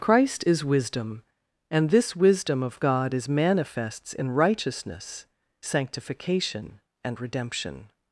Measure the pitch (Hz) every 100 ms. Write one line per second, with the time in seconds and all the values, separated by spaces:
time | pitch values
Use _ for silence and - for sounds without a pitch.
0 | - 233 269 - - 165 147 139 123 127
1 | 110 113 _ _ _ _ _ 156 156 220
2 | - 175 190 190 - 131 127 - 143 131
3 | 131 127 120 147 165 190 143 - 113 -
4 | - - 131 127 170 214 135 - - 90
5 | - - - _ _ _ - 151 131 -
6 | - 139 - 185 - 107 - 101 _ _
7 | 127 127 120 135 120 - 87 67 104 _
8 | _